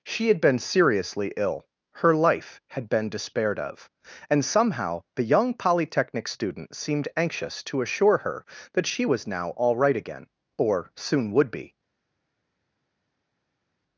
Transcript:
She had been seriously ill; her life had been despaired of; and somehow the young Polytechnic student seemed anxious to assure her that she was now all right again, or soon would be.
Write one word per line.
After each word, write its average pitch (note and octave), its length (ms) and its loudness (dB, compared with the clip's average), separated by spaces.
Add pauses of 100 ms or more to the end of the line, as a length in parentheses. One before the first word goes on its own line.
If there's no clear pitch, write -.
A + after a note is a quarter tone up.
She - 260 -2
had F3+ 120 4
been C3+ 160 6
seriously G#2 800 2
ill; F2 260 -2 (280)
her E3 240 2
life D#3 440 0 (100)
had A#2 200 -10
been A2 180 0
despaired G#2+ 520 -2
of; C#2+ 320 -10 (400)
and D3 120 4
somehow B2 600 0 (100)
the - 80 -2
young F3+ 320 2
Polytechnic E3 720 0
student - 480 -6
seemed D3 400 -2
anxious E3 500 -4
to C3+ 180 -2
assure G3 420 2
her C#2+ 180 -6 (300)
that F3+ 140 0
she - 180 -2
was D3+ 240 0
now F2 300 -4
all A#2+ 180 2
right C3+ 220 2
again, D2+ 300 -8 (280)
or G2+ 400 0
soon B2 360 -2
would C3 180 2
be. - 260 -12 (2250)